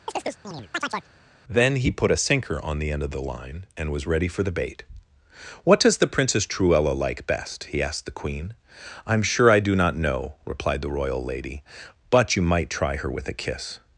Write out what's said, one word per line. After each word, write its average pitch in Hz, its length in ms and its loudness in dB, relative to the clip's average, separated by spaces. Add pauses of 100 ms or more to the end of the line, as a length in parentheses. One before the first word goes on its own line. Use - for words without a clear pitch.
(1500)
Then 127 280 4
he 127 140 2
put 101 200 2
a 80 60 4
sinker 113 480 0
on 78 160 -2
the 76 120 -2
end 73 120 -2
of 71 80 -4
the 69 100 -6
line 67 460 -10 (100)
and 78 140 -4
was 73 160 -4
ready 85 220 2
for 98 140 -2
the 95 100 0
bait. 76 320 -6 (800)
"What 208 160 8
does - 180 4
the 175 80 4
Princess 127 400 0
Truella 76 500 4
like 67 300 -4
best?" - 380 -6
he 73 180 -4
asked 69 240 -6
the - 60 -8
Queen. 78 420 -8 (520)
"I'm 110 160 2
sure 117 280 6
I 104 100 8
do 98 160 2
not 87 200 2
know," 71 400 -2 (100)
replied 71 360 -4
the 71 80 -4
royal 67 340 -2
lady; 65 380 -8 (480)
"but 123 260 4
you 98 60 2
might 85 280 2
try 69 260 -2
her 67 140 -6
with - 180 -6
a - 60 -8
kiss." - 460 -8 (180)